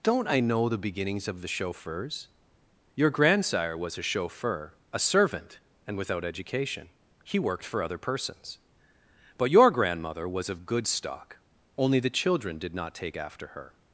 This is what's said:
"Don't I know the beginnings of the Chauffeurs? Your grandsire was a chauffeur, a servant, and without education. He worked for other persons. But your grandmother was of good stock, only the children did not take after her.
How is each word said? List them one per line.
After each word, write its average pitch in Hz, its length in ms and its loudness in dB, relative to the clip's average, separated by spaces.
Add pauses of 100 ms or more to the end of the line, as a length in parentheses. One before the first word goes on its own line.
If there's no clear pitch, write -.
"Don't 233 240 2
I 147 120 4
know 117 280 2
the 113 120 0
beginnings 98 480 -4
of 92 140 -6
the 87 60 -8
Chauffeurs? 90 800 -6 (680)
Your 147 160 4
grandsire 143 680 2
was 85 200 -4
a 92 40 -6
chauffeur, 87 800 -4 (120)
a - 60 -6
servant, - 640 0 (260)
and 104 100 -6
without 95 300 -2
education. 90 640 -6 (340)
He - 140 -2
worked 107 260 0
for 104 200 -2
other 82 160 -4
persons. - 600 -6 (760)
But 127 140 2
your 233 180 10
grandmother 87 580 0
was 92 220 -2
of 90 160 -6
good 117 220 0
stock, - 500 -6 (400)
only 135 220 4
the 127 100 0
children 120 480 0
did 82 160 -6
not 85 220 -6
take 85 220 -8
after 76 320 -10
her. 67 260 -16 (200)